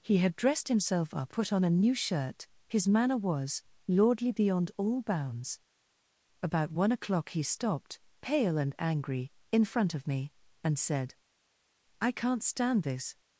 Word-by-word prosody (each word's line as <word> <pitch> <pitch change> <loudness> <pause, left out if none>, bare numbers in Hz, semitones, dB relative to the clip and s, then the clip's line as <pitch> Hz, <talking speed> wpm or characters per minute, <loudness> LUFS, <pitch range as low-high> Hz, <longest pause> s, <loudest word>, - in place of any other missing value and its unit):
He 205 -2 +3
had 185 -1 +2
dressed 270 - +2
himself 185 - +1
up 130 0 -6
put 225 -3 -2
on 195 -2 +3
a 175 - +3
new 205 +9 +5
shirt; 155 - -2 0.2
his 215 -4 +1
manner 235 +6 +4
was, 150 - -2 0.2
lordly 225 +6 +4
beyond 190 -6 +1
all 220 +6 0
bounds. 140 - -4 0.8
About 165 -2 0
one 185 +7 +2
o'clock 195 -9 -1
he 160 -3 -2
stopped, 195 - -2 0.2
pale 250 - +1
and 140 -2 -1
angry, 140 -5 -3 0.2
in 225 -1 +5
front 200 -6 0
of 140 -1 -8
me, 135 0 -3 0.3
and 155 -2 +1
said: 135 -3 0 0.9
"I 240 +3 +3
can't 245 -1 -1
stand 245 -5 +2
this! 130 -3 -4
185 Hz, 155 wpm, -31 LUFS, 150-225 Hz, 0.9 s, new